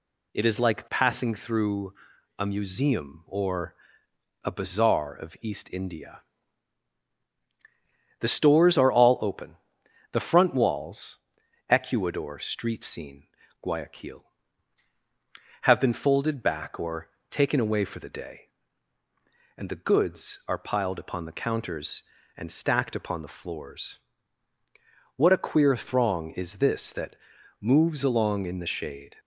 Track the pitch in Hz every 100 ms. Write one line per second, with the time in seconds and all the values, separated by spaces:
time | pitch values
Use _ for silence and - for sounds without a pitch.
0 | _ _ _ - 113 107 120 110 - -
1 | 131 - 120 107 - 113 104 101 95 _
2 | - _ _ - 101 101 98 92 143 104
3 | 71 76 _ 98 98 90 82 _ _ _
4 | _ _ _ _ - - 92 90 113 85
5 | 73 - 82 - 110 101 - 92 95 80
6 | - - _ _ _ _ _ _ _ _
7 | _ _ _ _ _ _ _ _ _ _
8 | _ _ 117 - 151 151 175 151 131 117
9 | 123 123 104 - 76 80 _ _ _ _
10 | _ 117 - 170 185 131 104 71 76 104
11 | - - _ _ _ _ - 131 - 120
12 | 90 85 76 73 - - 117 113 - -
13 | 71 69 _ _ _ _ 92 82 71 -
14 | 73 65 _ _ _ _ _ _ _ _
15 | _ _ _ - _ - - 120 127 117
16 | 143 139 147 143 98 78 78 - 85 82
17 | - _ _ - 143 143 107 107 98 -
18 | - 71 65 - _ _ _ _ _ _
19 | _ _ _ _ _ - 98 85 - 190
20 | 92 82 - - - 90 - 104 95 90
21 | - 90 82 - 117 113 110 80 73 -
22 | _ _ _ - 85 - - 123 127 95
23 | - 85 76 - 90 80 69 69 - -
24 | _ _ _ _ _ _ _ _ _ _
25 | _ - 160 185 - 156 143 123 - 127
26 | 117 90 80 92 87 - 139 - - -
27 | 80 _ _ _ - _ 104 139 165 151
28 | 135 117 107 101 92 90 85 - 78 71
29 | 71 -